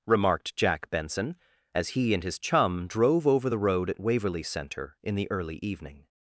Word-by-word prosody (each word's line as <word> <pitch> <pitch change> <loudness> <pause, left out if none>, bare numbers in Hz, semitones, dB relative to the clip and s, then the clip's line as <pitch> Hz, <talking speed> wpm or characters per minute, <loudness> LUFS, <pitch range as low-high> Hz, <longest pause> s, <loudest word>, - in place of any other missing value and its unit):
remarked 100 -5 +3
Jack - - +1
Benson, 85 - -3 0.4
as - - 0
he 125 -5 +1
and 90 -5 0
his - - -4
chum 90 0 +2
drove 135 - +3
over 135 -2 +4
the 115 -4 0
road 95 -2 +1
at - - -3
Waverly 100 -6 0
Center 70 -1 -7
in 105 - -3
the 100 0 -3
early 80 -6 -4
evening. 75 -8 -8
100 Hz, 180 wpm, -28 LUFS, 90-115 Hz, 0.4 s, over